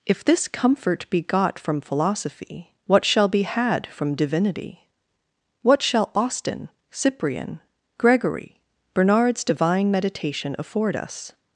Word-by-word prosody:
If 200 - 0
this 325 +4 +3
comfort 250 -9 0
be 180 - 0
got 185 +2 0
from 155 -2 -3
philosophy, 155 +2 -4 0.2
what 195 +1 +5
shall 210 -2 +5
be 200 0 +1
had 235 +5 -1
from 145 -1 -4
divinity? 160 +7 -3 0.7
What 275 +4 +5
shall 225 -6 +1
Austin, 240 +5 -3 0.2
Cyprian, 270 -1 -3 0.4
Gregory, 245 +1 +2 0.3
Bernard's 230 +6 +3
divine 180 +5 +1
meditation 155 -8 -3
afford 215 +7 -3
us? - - -9
200 Hz, 120 wpm, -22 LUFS, 165-235 Hz, 0.7 s, what